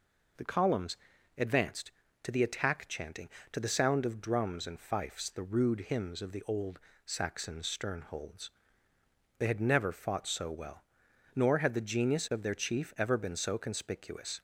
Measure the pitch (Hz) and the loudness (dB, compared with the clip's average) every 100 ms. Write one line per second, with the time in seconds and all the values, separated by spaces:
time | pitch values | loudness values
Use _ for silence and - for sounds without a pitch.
0 | _ _ _ - - - 190 120 87 - | _ _ _ -8 -2 4 4 4 0 -8
1 | - _ _ - 117 135 98 - - _ | -14 _ _ -2 4 4 2 -4 -12 _
2 | _ _ - 120 117 - 139 151 - - | _ _ -4 2 2 4 2 2 -6 -8
3 | 80 82 87 - - - 113 - 131 139 | -8 -10 -14 -16 -8 -4 0 4 4 4
4 | 123 113 110 117 104 87 85 85 - 107 | 0 -4 0 2 2 -2 -6 -10 -2 -2
5 | 80 - - - 95 113 123 110 95 131 | -2 -6 -8 -6 0 4 4 2 -2 -2
6 | 92 87 98 95 - 107 98 90 - _ | -2 -6 -6 -6 -2 -2 -2 -8 -18 _
7 | - - 85 - - 80 85 - 104 87 | -10 -4 -4 -4 -8 -6 -6 -4 -4 -6
8 | 80 78 76 - - _ _ _ _ _ | -6 -8 -8 -12 -16 _ _ _ _ _
9 | _ _ _ _ 113 107 113 139 98 - | _ _ _ _ 0 2 4 4 2 -2
10 | - 98 - - 85 82 76 73 _ _ | -2 -2 -2 -4 -4 -6 -10 -12 _ _
11 | _ _ _ 131 123 143 147 117 107 117 | _ _ _ 2 4 6 2 0 0 2
12 | 123 151 - 113 104 104 - 120 160 - | 2 2 0 -2 0 -2 0 -2 -2 -2
13 | 107 123 104 85 - 104 - 104 - 95 | 2 2 0 -2 -2 -2 -2 -6 -6 -6
14 | - 82 - - | -6 -10 -8 -8